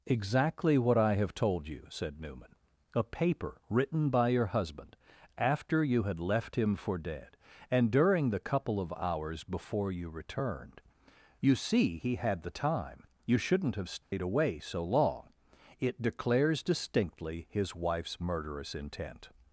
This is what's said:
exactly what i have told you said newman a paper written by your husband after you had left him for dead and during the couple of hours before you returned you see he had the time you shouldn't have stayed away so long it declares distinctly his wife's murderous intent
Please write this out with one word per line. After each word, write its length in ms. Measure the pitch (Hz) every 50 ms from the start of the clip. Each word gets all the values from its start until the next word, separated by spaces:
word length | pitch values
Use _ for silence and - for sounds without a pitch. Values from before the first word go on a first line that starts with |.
| _
exactly 720 | - 135 113 101 98 117 131 139 160 - - - 160 151 135
what 180 | 120 123 120
i 160 | 117 107 107 104
have 220 | 101 104 92 -
told 320 | - 117 104 92 85 73
you 180 | 80 73 62 71 73
said 280 | - - 90 78 73 78
newman 360 | 78 73 67 64 60 - - _ _ _ _ _ _ _ -
a 80 | 123 110
paper 580 | _ - - 170 175 165 _ - 73 - - _ _
written 400 | 101 120 139 - - 160 151 143
by 200 | 123 123 117 120
your 180 | 123 123 117
husband 480 | 101 - 117 92 80 73 - - - - _ _ - - - - - _
after 460 | - 113 127 147 - - - 165 160 156
you 200 | 139 120 120 104
had 160 | 101 90 80
left 380 | 85 92 101 117 - - -
him 180 | 120 113 104 101
for 220 | - - - 92
dead 400 | 87 76 87 78 71 - - - _ _ - - - - _
and 220 | 127 127 120 113
during 400 | 107 135 160 196 196 170 143 123
the 80 | 101 92
couple 400 | _ - - 135 - - 107 101
of 120 | 92 80 -
hours 500 | - 85 90 85 78 78 78 80 78 -
before 480 | - 87 87 - - - 104 101 98
you 180 | 92 87 87 82
returned 720 | 78 80 76 - - 131 135 123 85 65 60 - - - _ - _ _ _ - _ _ - _ _ _
you 160 | - 135 131
see 420 | - - - 208 247 208 104 82 82
he 160 | - 123 123
had 280 | - - 113 - 85
the 80 | - 87
time 560 | - - - 147 165 123 80 - - - - _ _ _ _
you 140 | - 120 113
shouldn't 360 | - - 185 190 190 135 104
have 140 | 104 90 -
stayed 320 | - - _ _ 98 95
away 400 | 90 90 101 139 160 131 82 73
so 240 | - - - 87 85
long 480 | 87 107 143 147 92 65 58 - - - _ _ _ - _ - - - _
it 200 | 131 127 - -
declares 600 | 117 117 - - - 123 120 127 143 156 160 -
distinctly 880 | - - 180 - - - - 123 101 80 _ - 85 80 82 85 82 _
his 260 | - 104 98 - -
wife's 460 | 85 85 85 85 85 82 - - -
murderous 560 | 87 87 87 82 73 76 73 71 69 - -
intent 540 | 78 71 73 - - 82 67 64 - - - - - - _